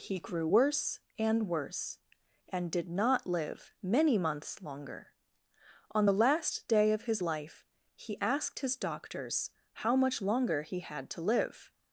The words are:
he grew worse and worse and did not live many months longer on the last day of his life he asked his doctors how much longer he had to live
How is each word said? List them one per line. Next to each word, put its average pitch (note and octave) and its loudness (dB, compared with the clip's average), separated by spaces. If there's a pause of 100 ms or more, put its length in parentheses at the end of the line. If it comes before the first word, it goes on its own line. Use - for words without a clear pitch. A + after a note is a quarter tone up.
he F#3+ -4
grew E3 -4
worse A#3 2 (160)
and A3 0
worse E3 -6 (480)
and F3 -4
did F3 -2
not G#3 0
live - -4 (100)
many B3 4
months D#3 -2
longer C#3+ -10 (840)
on G#3 4
the G3+ 6
last B3+ 2
day G#3+ 6
of G#3+ -2
his A3 0
life D#3+ -4 (300)
he - -8
asked B3 -2
his B3+ -2
doctors D#3 -6 (340)
how B3 4
much C4 2
longer G3 0
he F3+ -4
had D3 -8
to E3+ -8
live G#3 0 (220)